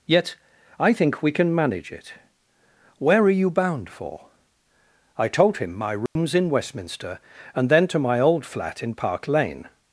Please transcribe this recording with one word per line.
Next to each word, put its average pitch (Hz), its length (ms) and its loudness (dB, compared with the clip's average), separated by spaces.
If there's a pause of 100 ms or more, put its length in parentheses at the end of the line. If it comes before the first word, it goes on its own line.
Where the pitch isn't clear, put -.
"Yet 170 280 2 (440)
I 202 140 4
think 156 300 0
we 151 120 0
can 175 200 2
manage 131 380 -2
it. - 220 -18 (840)
Where 180 240 4
are 196 140 4
you 190 140 2
bound 165 380 -2
for?" - 400 -14 (880)
I 113 100 0
told 190 300 2
him 87 180 -6
my 104 160 -6
rooms 127 420 -4
in 180 160 2
Westminster 95 680 -6 (340)
and 127 160 0
then 160 200 6
to 170 100 -2
my 123 220 0
old 156 240 2
flat 85 360 -10
in 117 140 -6
Park 90 320 -4
Lane. 104 400 -2 (260)